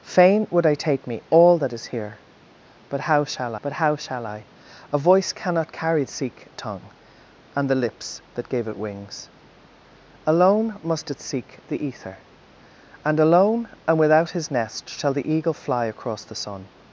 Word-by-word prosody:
Fain 195 +4 +5
would 175 -1 +2
I 150 -2 +5
take 145 -3 -2
me 115 -3 -6
all 170 +1 +8
that 135 -5 -2
is 115 - -8
here. 105 -4 -8 0.7
But 140 0 -4
how 150 -2 +3
shall 125 -5 -5
but 145 -1 -5
how 155 -2 +2
shall 125 -5 -7
I? 105 0 -10 0.4
A 145 - +2
voice 185 +6 +4
cannot 165 -3 -2
carry 160 -3 0
seek 130 -4 -8
tongue - - -10 0.6
and 140 -1 0
the 135 - +3
lips 120 -4 -4
that 120 - -7
gave 120 -3 -2
it 110 - -6
wings. 100 -1 -9 1.0
Alone 195 +7 +4
must 160 -2 -3
it 140 - -7
seek 130 -3 -7
the - - -4
ether. 120 -8 -9 0.8
And 155 +1 +2
alone 195 +9 +5 0.2
and 160 0 +4
without 155 +1 +5
his 165 -4 -5
nest 115 -5 -3
shall 140 -2 -1
the 140 +2 -3
eagle 160 +1 +1
fly 120 -5 -2
across 110 -1 -7
the - - -14
sun. 100 -2 -8
145 Hz, 170 wpm, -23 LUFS, 120-165 Hz, 1.0 s, all